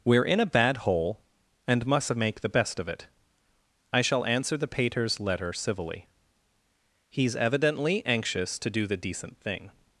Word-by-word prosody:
"We're 120 0 +6
in 185 - +3
a 235 - +4
bad 125 -4 +4
hole, 105 -1 -1 0.5
and 120 -1 +3
must 140 -1 +2
make 110 -2 -1
the - - -2
best - - +1
of - - -5
it. - - -8 0.9
I 125 - +6
shall 125 0 +2
answer 130 +6 +1
the 150 - -2
pater's 120 -4 0
letter 90 -3 -3
civilly. 90 -7 -5 1.0
He's 125 -4 0
evidently 150 - +2
anxious 110 -6 0
to - - -3
do 110 -1 -1
the 100 -1 -2
decent 90 -1 -8
thing. - - -7
120 Hz, 160 wpm, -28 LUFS, 105-135 Hz, 1.0 s, We're